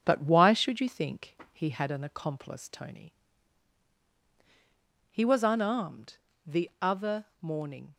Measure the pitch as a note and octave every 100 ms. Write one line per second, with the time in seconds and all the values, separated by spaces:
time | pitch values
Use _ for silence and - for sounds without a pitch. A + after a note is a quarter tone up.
0 | - D#3+ D3 E3 F#3 A3 - A3+ C4 -
1 | D3 - - - - - D#3 B2 C#3 C#3+
2 | C#3+ - D#3 C#3 - C3+ - - - -
3 | D#3+ _ _ _ _ _ _ _ _ _
4 | _ _ _ _ _ _ _ _ _ _
5 | _ - A#3 C4 A3 A3+ G#3 B3 E3+ A#2+
6 | A2 - _ _ D#3+ D#3+ F3 _ F#3 F#3+
7 | G#3 G#3+ G#3 _ E3 D#3 D3 B2+ C3+